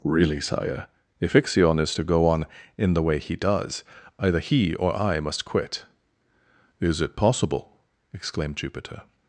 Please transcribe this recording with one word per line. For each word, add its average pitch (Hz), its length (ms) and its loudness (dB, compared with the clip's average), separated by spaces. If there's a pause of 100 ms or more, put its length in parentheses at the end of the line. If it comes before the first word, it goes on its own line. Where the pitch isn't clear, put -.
'Really, 76 380 2
sire, - 460 -4 (320)
if - 140 -2
Ixion 85 460 6
is 78 160 0
to 82 100 -2
go 82 220 4
on 80 200 2 (320)
in 92 160 2
the 82 80 2
way 80 160 0
he 82 180 -6
does, - 480 -4 (340)
either 90 220 2
he 98 360 0
or 90 200 -2
I 98 240 -2
must 76 240 -6
quit.' - 400 -4 (960)
'Is 85 220 0
it - 140 -4
possible?' 104 600 0 (380)
exclaimed 76 420 -8
Jupiter. - 460 -12 (260)